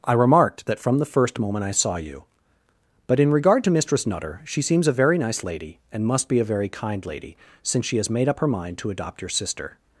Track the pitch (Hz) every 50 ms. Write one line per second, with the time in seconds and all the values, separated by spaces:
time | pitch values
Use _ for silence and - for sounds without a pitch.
0 | - - 120 117 123 123 147 170 147 - - - - - 107 - - 123 127 143
1 | 143 - - 139 123 120 - - 110 101 101 104 101 98 98 - - 110 87 85
2 | 80 76 69 67 _ _ _ _ _ _ _ _ _ _ _ _ _ _ _ _
3 | _ - 123 131 143 147 147 151 143 185 214 262 233 190 170 160 151 - 147 131
4 | - 117 92 85 - 78 80 - - - - 151 135 - 165 175 165 151 127 131
5 | 131 151 175 175 127 113 113 - - 92 85 80 80 76 78 _ _ _ - 107
6 | 110 113 131 131 - _ 131 120 113 104 107 101 101 98 - - - 107 104 98
7 | - 82 76 71 - - - _ - _ _ _ _ - - 127 117 - 120 110
8 | 104 - 113 120 131 139 139 - 165 151 117 92 85 87 87 - - 107 95 -
9 | 82 80 - - 95 90 - - 101 - - - 71 71 - _ _ _ _ _